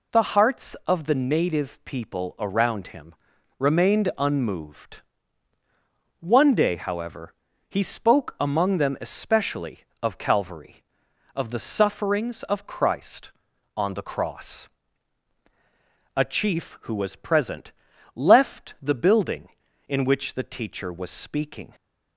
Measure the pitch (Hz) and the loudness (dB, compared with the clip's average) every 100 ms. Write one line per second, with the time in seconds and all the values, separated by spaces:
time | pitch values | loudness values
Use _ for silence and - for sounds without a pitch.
0 | _ 226 226 208 220 - - - - 175 | _ 2 4 4 4 2 -10 -8 -2 -2
1 | 147 139 127 156 175 156 139 - - 127 | 0 0 2 0 0 -2 -4 -10 -8 -8
2 | 110 92 92 - 101 104 120 107 90 90 | -4 -4 -4 -4 -2 2 0 0 -8 -16
3 | 76 - _ _ _ _ 139 160 185 214 | -18 -20 _ _ _ _ 2 4 4 2
4 | 196 - 143 143 117 90 76 - - - | 0 0 0 0 0 -4 -8 -16 -20 -20
5 | _ _ _ _ _ _ _ _ _ _ | _ _ _ _ _ _ _ _ _ _
6 | _ _ 165 240 294 196 113 87 - 87 | _ _ 4 6 8 6 2 2 -4 -6
7 | 85 82 82 _ _ _ _ 196 196 - | -6 -10 -16 _ _ _ _ -4 -4 0
8 | - 277 - - 143 147 190 190 139 135 | 4 4 2 -4 0 2 2 2 0 -2
9 | - - - 220 - 101 82 - _ _ | -10 -12 0 0 0 -6 -8 -12 _ _
10 | 113 - - 107 95 82 - _ _ _ | -4 -4 0 0 0 -12 -14 _ _ _
11 | _ _ _ - 117 117 - - 208 - | _ _ _ -8 -6 -6 -6 2 2 2
12 | 202 202 233 233 - 202 - - 120 78 | -2 -2 -4 -10 -6 -6 -6 0 0 0
13 | - - - _ _ _ _ - 101 98 | -8 -16 -18 _ _ _ _ -4 -4 -4
14 | - - 85 71 - - - _ _ _ | -6 -4 -4 -4 -12 -14 -14 _ _ _
15 | _ _ _ _ _ _ _ _ _ _ | _ _ _ _ _ _ _ _ _ _
16 | _ - 131 - 208 170 - - - 107 | _ -2 -2 0 0 -2 -6 -14 -6 -4
17 | 98 - - 156 127 78 - _ _ _ | -4 -6 0 0 0 -8 -12 _ _ _
18 | - - 147 240 269 - - - 139 127 | -20 -4 6 6 6 -8 -20 -8 -4 0
19 | 180 220 135 78 73 _ _ _ _ 135 | 4 2 0 -6 -10 _ _ _ _ -2
20 | 131 135 - - 120 - 110 - 92 85 | 0 0 -2 -8 -8 -8 -8 -8 -10 -8
21 | 92 - - 147 151 - 80 - _ _ | -8 -8 -6 -6 -6 -10 -16 -18 _ _
22 | _ | _